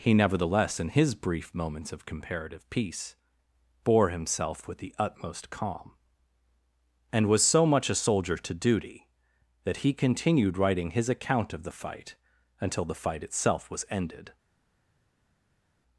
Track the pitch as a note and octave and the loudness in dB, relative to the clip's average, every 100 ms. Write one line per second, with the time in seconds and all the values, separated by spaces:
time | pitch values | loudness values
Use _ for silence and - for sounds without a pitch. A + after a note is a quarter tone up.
0 | A#2 G#2+ G2+ F#2 F2 G2+ F#2 - E2 C#3 | 6 6 6 2 2 2 0 -2 0 2
1 | D3+ - F#2 E2 - F2 E2 D#2 D2+ D#2 | 2 0 -4 -4 -6 -6 -6 -6 -10 -14
2 | - D#2 - F2 D#2+ D#2+ _ C3 G2 - | -10 -10 -8 -8 -8 -14 _ -4 -4 -8
3 | - _ _ _ _ _ _ _ - A2+ | -14 _ _ _ _ _ _ _ 4 6
4 | F#2+ E2+ D#2+ - D#2 D2+ - F2 F#2 - | 6 2 -4 -2 -2 -4 -10 -12 -12 -4
5 | G#2 - E2+ D#2+ - - G#2 D#2+ - _ | -4 -4 -10 -10 -14 -8 -6 -8 -14 _
6 | _ _ _ _ _ _ _ _ _ _ | _ _ _ _ _ _ _ _ _ _
7 | _ A2+ G#2 G#2+ - D#3+ E3 C#3+ - G2 | _ 0 4 4 4 4 4 4 2 0
8 | - G2+ F2 D#2+ - E2+ A#2+ A2 - - | 2 2 0 -4 -4 0 2 2 0 -18
9 | _ _ _ _ _ _ - - C#3 C#3 | _ _ _ _ _ _ -4 0 0 2
10 | C3+ A#2+ E3 E3 G2 F2+ G2 F#2 E2+ A#2+ | 0 2 2 4 2 4 2 2 0 -2
11 | A#2 B2 - B2+ G2+ D#2+ E2 - E2 D#2+ | -2 -4 0 0 0 -6 -10 -10 -12 -12
12 | - - _ _ _ _ G2 - E2+ E2 | -16 -20 _ _ _ _ -4 -2 -4 -4
13 | - D#2+ - - - D#2+ - F2+ - G2+ | -4 -4 -8 -2 0 0 -4 -12 -6 -4
14 | E2+ - - _ _ _ _ _ _ _ | -4 -8 -20 _ _ _ _ _ _ _
15 | _ _ _ _ _ _ _ _ _ | _ _ _ _ _ _ _ _ _